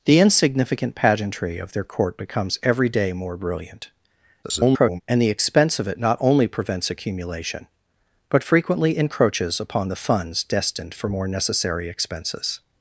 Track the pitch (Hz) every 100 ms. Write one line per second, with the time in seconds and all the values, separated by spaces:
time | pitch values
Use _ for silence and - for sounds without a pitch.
0 | - 156 202 - 147 131 127 135 123 -
1 | 117 107 101 - 87 85 90 104 95 -
2 | 92 - 95 117 95 - 131 120 123 117
3 | 98 90 92 87 87 85 85 - - _
4 | _ _ _ _ - - 120 135 117 90
5 | - 123 117 104 - 151 156 - 98 95
6 | 113 120 127 143 113 - 101 92 - 92
7 | 113 92 87 85 82 80 - _ _ _
8 | _ _ _ 135 - 165 - 180 160 160
9 | 151 - 117 - 87 - 107 113 95 92
10 | - 110 82 80 - 104 - - 85 -
11 | 104 98 95 95 - - 95 85 85 87
12 | - 82 82 - - - _ _